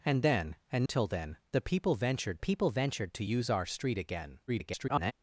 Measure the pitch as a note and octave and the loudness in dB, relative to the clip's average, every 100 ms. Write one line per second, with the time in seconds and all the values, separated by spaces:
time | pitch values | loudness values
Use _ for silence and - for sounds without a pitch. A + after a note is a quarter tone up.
0 | D3+ C3+ D3 A#2 D#2 - _ B2+ B2 C3+ | 2 4 4 4 0 -8 _ 0 2 2
1 | G#2 F#2 D#2 F2 _ C3+ - F#3 F#3+ A2+ | 0 -2 -4 -10 _ -2 2 0 2 2
2 | B2 C3 - E2+ - G3 F3+ A2+ C#3 - | 2 0 -2 -2 -2 2 2 2 -2 -2
3 | F#2+ - G2+ A#2+ A#2 G2+ F2 - C3 G2 | -6 -4 0 0 2 0 0 -2 -2 -2
4 | F2 F2 D2 C2+ - A#2+ - - C3+ D3 | -4 -6 -6 -12 -4 -2 -2 -6 -2 0
5 | - - | -2 -4